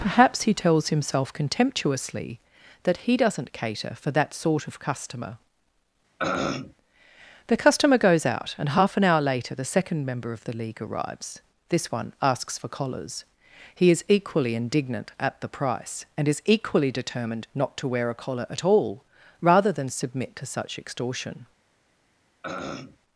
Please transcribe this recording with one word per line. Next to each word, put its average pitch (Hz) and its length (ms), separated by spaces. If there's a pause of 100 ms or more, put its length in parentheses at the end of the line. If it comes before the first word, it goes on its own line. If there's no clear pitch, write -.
Perhaps 233 400
he 214 140
tells 160 320
himself 139 440
contemptuously - 1080 (420)
that 180 140
he 247 200
doesn't 196 360
cater 113 400
for - 160
that 139 240
sort 156 320
of - 140
customer. 120 580 (2000)
The 226 100
customer 277 400
goes 170 300
out, - 320
and 151 120
half 185 260
an 196 80
hour 165 160
later 131 340
the 131 100
second 170 400
member 120 280
of 113 100
the - 140
League 113 260
arrives. - 580 (280)
This - 240
one 113 280
asks - 380
for - 80
collars. - 580 (520)
He 180 120
is 165 200
equally 143 480
indignant 120 640
at 131 200
the 107 80
price, - 580 (100)
and 147 100
is 147 180
equally 156 460
determined 117 640
not 139 220
to 143 120
wear 120 220
a 117 40
collar 123 360
at - 140
all 147 400 (360)
rather 196 300
than 139 200
submit 127 460
to 135 100
such - 320
extortion. - 680 (1700)